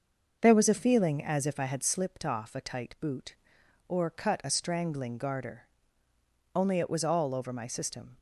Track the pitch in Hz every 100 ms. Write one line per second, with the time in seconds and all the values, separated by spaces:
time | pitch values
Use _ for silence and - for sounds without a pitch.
0 | _ _ _ _ 226 220 214 202 247 247
1 | 175 143 160 147 143 143 131 135 - -
2 | 185 - 160 113 107 - - 127 117 -
3 | 156 131 - - _ _ _ _ _ 180
4 | 165 - 214 185 143 - - 170 170 143
5 | 123 120 139 135 120 110 _ _ _ _
6 | _ _ _ _ _ 185 190 185 160 160
7 | 151 170 143 131 127 123 120 - 156 120
8 | 120 123